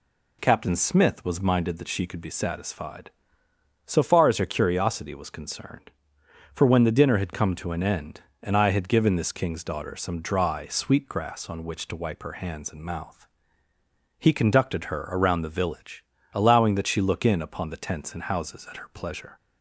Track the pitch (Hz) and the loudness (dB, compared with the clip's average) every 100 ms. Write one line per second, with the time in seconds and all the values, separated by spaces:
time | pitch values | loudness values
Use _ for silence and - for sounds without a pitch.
0 | _ _ _ _ - 113 - 85 - 180 | _ _ _ _ 2 2 2 -2 2 4
1 | 170 - 90 85 95 90 85 85 87 - | 4 0 -6 -2 0 2 0 -6 -6 -4
2 | 90 87 82 - 104 85 - - 80 95 | -4 -6 -10 -6 -4 -6 -12 -10 -12 -12
3 | - _ _ _ _ _ _ _ - - | -18 _ _ _ _ _ _ _ 0 0
4 | 139 170 147 110 92 - 95 90 101 - | 4 6 6 4 -2 2 2 2 0 -2
5 | 76 69 71 - 73 - - - - _ | -10 -12 -12 -14 -12 -14 -14 -18 -20 _
6 | _ _ _ - - - 127 123 117 117 | _ _ _ -20 -20 4 6 8 6 6
7 | 143 104 98 - 101 87 87 85 95 92 | 4 4 0 0 0 0 -4 -2 0 -2
8 | 76 - _ _ 107 101 104 98 92 117 | -6 -16 _ _ -2 2 4 2 2 2
9 | 110 90 82 - 90 80 - 76 73 71 | 4 0 -2 -4 -6 -6 -8 -8 -8 -10
10 | - 85 80 95 87 76 76 - - 139 | -8 -8 -2 0 0 -2 -8 -8 0 0
11 | 139 87 76 - - 82 82 80 - 82 | 0 -8 -8 -12 -10 -8 -8 -10 -10 -8
12 | 82 78 82 - 92 76 76 76 82 87 | -8 -8 -12 -8 -8 -8 -12 -12 -8 -8
13 | - _ _ _ _ _ _ _ _ _ | -10 _ _ _ _ _ _ _ _ _
14 | _ _ 160 - 110 135 127 85 - 73 | _ _ 2 4 4 4 2 -6 -6 -8
15 | 73 92 92 87 80 82 87 76 - - | -4 0 2 2 -2 -2 -2 -4 -16 -20
16 | _ _ _ 104 110 120 110 101 - - | _ _ _ 2 6 6 4 2 -2 0
17 | 98 87 117 92 78 - 82 78 - 80 | 0 2 2 0 -4 -8 -8 -8 -8 -8
18 | - 85 - 90 80 - - - - - | -8 -12 -6 -6 -6 -12 -18 -16 -18 -12
19 | 87 85 - - _ _ | -10 -10 -14 -20 _ _